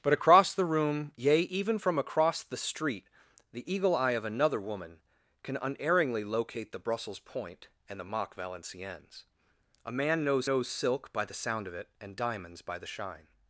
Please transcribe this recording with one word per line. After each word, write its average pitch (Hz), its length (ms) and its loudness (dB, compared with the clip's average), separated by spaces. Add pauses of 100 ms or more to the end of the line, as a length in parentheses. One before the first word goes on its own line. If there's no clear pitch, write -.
But 143 120 4
across 180 400 10
the 190 120 0
room, 151 500 0
yea, 147 260 4
even 196 360 -2
from 175 220 0
across 160 440 2
the - 140 -10
street, 131 520 -6 (440)
the 120 180 -10
eagle 185 240 2
eye 127 180 2
of 113 120 0
another 120 360 0
woman 95 400 -8 (420)
can - 180 -6
unerringly 135 640 0
locate 110 480 -4
the 101 60 -10
Brussels 110 420 -6
point - 480 -10 (200)
and 101 120 -10
the 90 40 -8
mock 101 300 -4
Valenciennes. 90 920 -12 (600)
A 117 80 -10
man 151 320 -2
knows 139 220 2
knows 131 220 0
silk - 440 -4
by 107 140 -2
the - 80 -16
sound 113 340 -6
of 87 60 -10
it 87 160 -10 (100)
and 98 160 -12
diamonds 95 460 -6
by 90 160 -8
the 90 100 -12
shine. 92 440 -10 (180)